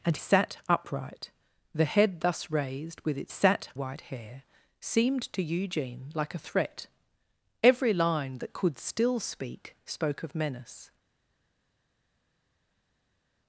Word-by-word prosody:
and 165 -3 +2
sat - - +3
upright. 65 -1 -2 0.4
The 160 +1 +4
head 195 0 +3
thus 175 -2 -1
raised, 145 +2 -3
with 150 -3 -2
its - - -7
sat 195 0 +3
white 135 +2 -7
hair, 125 +1 -11 0.4
seemed 250 +2 +1
to 190 - -1
Eugene 155 -7 -4
like 150 0 -3
a 170 - -6
threat; - - -2 0.7
every 250 -2 +7
line 155 -7 0
that - - -8
could 170 -8 -1
still 240 +2 +1
speak 135 - -7
spoke 150 -3 -3
of 160 -1 -8
menace. 135 -6 -6
155 Hz, 120 wpm, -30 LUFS, 135-185 Hz, 0.7 s, every